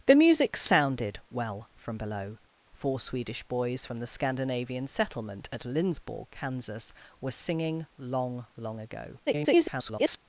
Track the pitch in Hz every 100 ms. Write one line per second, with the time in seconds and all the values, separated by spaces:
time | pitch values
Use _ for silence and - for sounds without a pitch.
0 | - 277 330 320 285 - - 170 139 127
1 | 107 - - 120 113 101 - - - 110
2 | 107 104 98 110 _ _ _ - 139 131
3 | - 131 113 113 - 123 123 127 - 117
4 | 120 - 135 131 131 123 123 127 135 -
5 | 214 135 110 101 - 127 123 143 185 160
6 | - 113 - - 139 127 120 107 - -
7 | - _ 135 - - 160 160 160 156 -
8 | 127 131 127 123 117 - 113 110 110 -
9 | - 123 - 147 147 339 320 131 - -
10 | - -